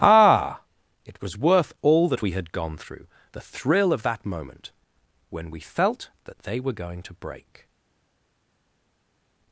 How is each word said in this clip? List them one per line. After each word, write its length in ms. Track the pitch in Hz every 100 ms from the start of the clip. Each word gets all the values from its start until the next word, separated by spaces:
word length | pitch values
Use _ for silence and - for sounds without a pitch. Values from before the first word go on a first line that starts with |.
Ah! 600 | 196 220 208 113 143 - _ _ _ _
it 160 | - -
was 160 | 98 101
worth 360 | 147 185 160 -
all 260 | 147 160 170
that 140 | 131
we 100 | 104
had 220 | 87 85
gone 240 | 92 82 80
through, 300 | - 73 - _ _
the 80 | -
thrill 520 | - - 127 185 196
of 100 | 135
that 220 | 120 113
moment, 460 | 101 85 69 - - _ _ _ _ _ _
when 200 | 85 82
we 80 | 78
felt 520 | - - 196 254 - _
that 180 | - -
they 180 | - 117
were 120 | 127
going 300 | 107 87 87
to 100 | -
break. 520 | 87 80 65 _ - _ _ _ _ _ _ _ _ _ _ _ _ _ _ _ _ _ _ _